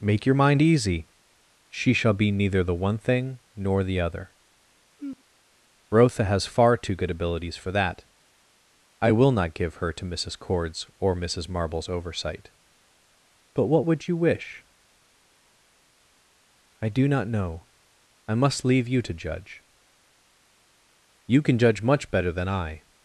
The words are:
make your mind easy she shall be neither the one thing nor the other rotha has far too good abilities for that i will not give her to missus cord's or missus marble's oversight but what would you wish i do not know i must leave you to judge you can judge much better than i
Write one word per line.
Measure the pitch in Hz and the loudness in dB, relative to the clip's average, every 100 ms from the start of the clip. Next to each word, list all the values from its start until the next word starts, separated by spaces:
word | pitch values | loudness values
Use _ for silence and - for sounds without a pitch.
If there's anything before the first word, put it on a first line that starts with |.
make | 104 107 | 2 2
your | 135 | 2
mind | 135 143 139 | 4 4 6
easy | 160 156 107 85 - _ _ _ _ _ _ | 4 4 2 -2 -6 _ _ _ _ _ _
she | - 131 | -2 2
shall | 120 117 | 4 2
be | 101 104 | 2 2
neither | 101 101 95 | 2 2 2
the | 87 | 0
one | 87 95 110 | 0 0 -2
thing | - 127 131 127 _ | 0 0 -2 -10 _
nor | 104 98 98 | -6 0 0
the | 92 90 | 0 0
other | 85 92 95 _ _ _ _ _ _ _ 285 262 _ _ _ _ _ _ _ | -2 -4 -14 _ _ _ _ _ _ _ -12 -12 _ _ _ _ _ _ _
rotha | 107 123 - | 4 4 4
has | 98 98 - | 0 0 0
far | - 120 120 | 2 4 4
too | - 90 | -2 -4
good | 90 | -4
abilities | 85 87 85 85 - | -4 -4 -4 -6 -10
for | 92 | -4
that | 101 92 - _ _ _ _ _ _ _ _ _ _ | -2 -2 -4 _ _ _ _ _ _ _ _ _ _
i | 113 | 2
will | 110 135 | 4 4
not | 117 85 - | 2 -2 -2
give | 85 - | -6 -4
her | 85 | -8
to | - | -6
missus | 92 85 - - | -8 -8 -10 -12
cord's | - 90 82 80 - _ | -4 -4 -2 -8 -16 _
or | 98 90 | -2 -2
missus | 87 - 80 | -4 -8 -6
marble's | 87 82 82 80 | -6 -4 -6 -6
oversight | 90 87 - 82 76 - _ _ _ _ _ _ _ _ _ _ | -8 -8 -8 -8 -10 -18 _ _ _ _ _ _ _ _ _ _
but | - 127 | -2 2
what | 156 160 | 2 2
would | 160 - | -2 -2
you | 170 | 0
wish | 165 107 - - _ _ _ _ _ _ _ _ _ _ _ _ _ _ _ _ _ _ _ _ _ _ | 0 0 -6 -18 _ _ _ _ _ _ _ _ _ _ _ _ _ _ _ _ _ _ _ _ _ _
i | 110 | -4
do | 107 143 | 0 2
not | 139 101 | 0 -2
know | 110 90 85 - _ _ _ _ _ - | -2 -4 -8 -16 _ _ _ _ _ -4
i | 110 | 0
must | 143 - | 0 0
leave | 127 131 120 | 2 2 2
you | 127 | -2
to | - | -2
judge | 82 85 80 - - _ _ _ _ _ _ _ _ _ _ _ _ _ _ _ _ - | -8 -8 -10 -12 -20 _ _ _ _ _ _ _ _ _ _ _ _ _ _ _ _ 2
you | 127 | 2
can | 147 120 | 4 4
judge | 117 107 | 4 2
much | 113 143 - | 0 0 0
better | 98 90 | -2 0
than | 85 92 | -2 -2
i | 95 80 78 _ _ | -2 -4 -10 _ _